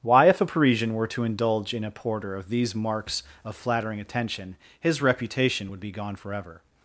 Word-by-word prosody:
Why, 125 Hz, +5 st, +9 dB
if 185 Hz, +1 st, +7 dB
a -, -, +6 dB
Parisian 125 Hz, -9 st, +3 dB
were 110 Hz, 0 st, -1 dB
to 120 Hz, -, -3 dB
indulge 110 Hz, -1 st, 0 dB
in 115 Hz, -2 st, -4 dB
a 105 Hz, -, -6 dB
porter 110 Hz, -3 st, -5 dB
of 95 Hz, -1 st, -10 dB
these 120 Hz, +1 st, 0 dB
marks 110 Hz, -1 st, -2 dB, 0.2 s
of -, -, -9 dB
flattering 110 Hz, -3 st, -2 dB
attention, 105 Hz, -3 st, -5 dB, 0.2 s
his 165 Hz, -3 st, +1 dB
reputation 125 Hz, -5 st, +2 dB
would 100 Hz, -1 st, -12 dB
be 105 Hz, 0 st, -8 dB
gone 105 Hz, -1 st, -7 dB
forever." 100 Hz, -4 st, -10 dB
110 Hz, 195 wpm, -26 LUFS, 105-120 Hz, 0.2 s, Why